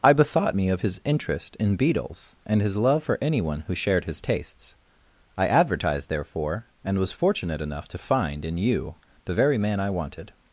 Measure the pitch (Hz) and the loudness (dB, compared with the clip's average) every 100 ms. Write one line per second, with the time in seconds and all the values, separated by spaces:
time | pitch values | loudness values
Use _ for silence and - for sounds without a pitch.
0 | 131 143 147 165 196 104 92 92 101 92 | 8 6 4 2 0 0 2 2 0 -2
1 | - 147 - 73 - - 104 95 143 151 | -2 -2 0 -4 -4 -2 0 2 2 0
2 | 58 - - - - 107 101 98 123 151 | -4 -12 -16 -16 0 2 2 2 2 2
3 | - 117 147 147 80 76 78 90 - 92 | 0 -2 0 0 0 -2 -4 -2 2 2
4 | 78 76 - 80 - - - - _ _ | 0 -6 -2 -2 -4 -14 -16 -18 _ _
5 | _ _ _ - 95 135 160 85 85 71 | _ _ _ -2 2 4 4 0 0 -2
6 | - 76 73 80 76 92 - _ 95 98 | -2 -4 -4 -4 -4 -4 -8 _ -2 0
7 | 92 - 180 - 85 76 76 73 - - | 0 0 0 0 -4 -4 -4 -6 -8 -12
8 | - 131 85 73 80 85 110 95 69 - | -2 0 0 -4 -4 -2 0 0 -4 -14
9 | _ _ - 90 139 123 104 101 98 92 | _ _ -4 0 2 2 0 0 -2 -2
10 | 73 - - _ _ | -6 -8 -16 _ _